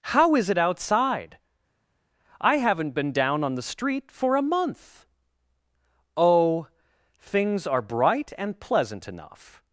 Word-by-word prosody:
"How 310 +4 +5
is 225 -7 +1
it 200 - +1
outside? 180 +9 0 1.0
I - - +4
haven't 190 - 0
been 145 0 -3
down 140 +2 +1
on 135 -2 -2
the 125 -2 -6
street 275 +1 -4
for 260 0 -1
a 280 - +2
month." 350 0 -4 1.1
"Oh, 170 -1 +4 0.5
things 200 -2 -2
are 130 -2 0
bright 120 - 0
and 200 0 -6
pleasant 105 - -2
enough." 85 -6 -18
180 Hz, 130 wpm, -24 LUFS, -, 1.1 s, How